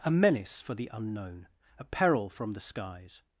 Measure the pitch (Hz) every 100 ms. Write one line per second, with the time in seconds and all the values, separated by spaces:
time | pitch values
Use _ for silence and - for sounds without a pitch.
0 | 165 170 202 131 92 - - 113 120 110
1 | 110 104 95 90 90 _ _ - 131 -
2 | 185 139 101 - 110 101 - - 92 90
3 | 92 - _ _